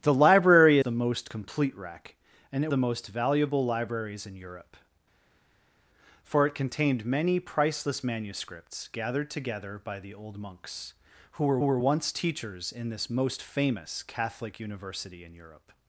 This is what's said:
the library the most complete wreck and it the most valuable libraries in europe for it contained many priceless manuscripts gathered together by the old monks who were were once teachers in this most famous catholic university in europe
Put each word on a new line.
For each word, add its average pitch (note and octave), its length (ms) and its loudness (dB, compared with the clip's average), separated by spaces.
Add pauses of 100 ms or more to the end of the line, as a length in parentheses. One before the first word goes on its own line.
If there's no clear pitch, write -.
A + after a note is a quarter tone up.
the D3 120 4
library E3 640 10
the B2+ 140 2
most A#2+ 360 -2
complete A#2+ 480 -2
wreck F2+ 420 -14 (360)
and C#3 120 0
it D#3 80 0
the C#3+ 80 2
most B2 320 0
valuable C3+ 580 0
libraries A2+ 580 -4
in G2 120 -14
europe F2+ 400 -16 (1500)
for C#3+ 240 4
it C#3+ 80 -6
contained C3+ 500 0
many D#3+ 320 0
priceless D3 640 -2
manuscripts G#2+ 920 -8
gathered B2 380 -4
together G#2 540 -8
by G2+ 160 -8
the G2 160 -14
old G#2 240 -12
monks - 540 -14 (400)
who D3+ 100 -2
were C#3 200 2
were C3+ 160 2
once C#3 340 2
teachers G#2 600 -6
in A#2 180 -6
this G#2+ 180 -8
most B2+ 340 -2
famous B2 600 -2
catholic - 580 -6
university F#2+ 640 -10
in E2+ 100 -18
europe D#2+ 380 -20 (160)